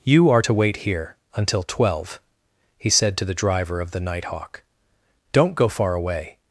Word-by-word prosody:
"You 160 +5 +7
are 120 -4 +6
to 115 - +1
wait 105 -1 +2
here 85 -6 -5 0.2
until 105 -1 0
twelve," - - -2 0.6
he - - -2
said 105 -2 +5
to - - -2
the 95 0 -4
driver 90 -2 -2
of 85 -1 -8
the 95 - -5
nighthawk. 90 -1 -8 0.7
"Don't 170 +6 +4
go 120 -6 +3
far 95 -4 -1
away." 90 0 -5
100 Hz, 175 wpm, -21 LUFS, 90-110 Hz, 0.7 s, You